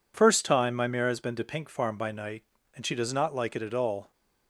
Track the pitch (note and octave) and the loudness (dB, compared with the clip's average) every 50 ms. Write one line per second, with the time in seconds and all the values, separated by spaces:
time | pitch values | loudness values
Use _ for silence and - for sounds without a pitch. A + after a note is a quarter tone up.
0 | _ _ - - G#3+ A3+ A3 - - - D#3 B2+ B2 B2 A#2+ B2 A#2+ A#2+ B2 B2 | _ _ 2 8 8 8 8 6 2 4 4 4 4 2 0 0 0 0 0 0
1 | A#2+ B2 B2 A#2+ - B2 A#2+ A#2 A#2 - - D#3 D3+ - - - B2+ A2+ G#2+ G#2 | 0 0 0 -2 -4 -6 -4 -4 -6 -6 -6 -8 -8 -8 -4 -4 -2 -2 -2 -4
2 | A2 A2 G#2+ G#2 G#2 G#2+ A2 A2+ _ _ _ _ _ _ _ C3+ A2+ - D3+ A#2+ | -6 -6 -6 -8 -10 -10 -10 -12 _ _ _ _ _ _ _ -10 -8 -6 -2 -2
3 | A#2 A#2 C3 C3+ D3+ D#3+ C#3+ B2+ A#2+ A2 - A#2+ A2 G#2+ A2 B2 B2+ A#2 G2+ G2+ | -2 -2 0 0 0 0 0 -2 -4 -2 -4 -6 -6 -4 -2 -2 0 0 -2 -4
4 | - - _ _ _ _ _ _ _ | -8 -14 _ _ _ _ _ _ _